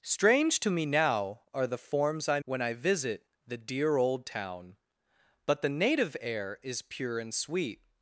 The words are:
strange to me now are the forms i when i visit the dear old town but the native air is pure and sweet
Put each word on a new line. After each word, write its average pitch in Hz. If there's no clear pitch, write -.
strange 277
to 208
me 170
now 127
are 131
the 120
forms 147
i 147
when 131
i 120
visit 127
the 120
dear 135
old 127
town 90
but 147
the 147
native 196
air 107
is 127
pure 120
and 113
sweet 151